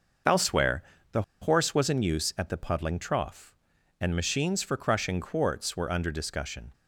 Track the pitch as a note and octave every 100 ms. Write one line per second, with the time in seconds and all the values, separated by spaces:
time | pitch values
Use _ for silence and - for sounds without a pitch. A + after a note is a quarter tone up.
0 | _ _ - F#3 - E2 C2 B1+ - _
1 | _ A2+ G2+ _ - D#3+ D#3 D3 C3+ C3+
2 | F#2+ D#2+ - - F2 F#2 - E2+ E2 E2+
3 | - C#3 D2+ - - _ _ _ _ _
4 | F2+ E2+ - C#3 D#3+ G3 - C3+ - A2
5 | - F#2 - D#3+ A#2+ C2+ - - E2+ F2
6 | E2+ D#2 - - C2 - A#1+ -